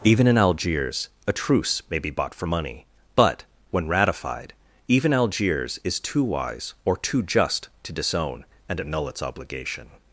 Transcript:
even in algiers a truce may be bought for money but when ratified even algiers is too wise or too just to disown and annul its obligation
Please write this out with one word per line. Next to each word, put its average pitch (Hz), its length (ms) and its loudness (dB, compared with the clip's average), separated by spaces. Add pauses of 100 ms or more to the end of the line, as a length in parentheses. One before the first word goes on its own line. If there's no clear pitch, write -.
even 110 220 6
in 120 100 6
algiers 82 720 0 (180)
a - 60 0
truce - 580 0
may 82 80 -2
be 78 100 -6
bought 73 240 -4
for - 140 -6
money 80 420 -4 (300)
but 92 260 4 (280)
when 82 180 0
ratified 85 640 0 (340)
even 131 260 4
algiers 95 720 0
is 90 160 -4
too - 240 -2
wise 65 500 -6 (120)
or 95 120 2
too - 240 -2
just - 460 0 (160)
to - 80 -14
disown 76 540 -4 (240)
and 90 100 -2
annul 76 300 -4
its - 120 -10
obligation 64 680 -10 (240)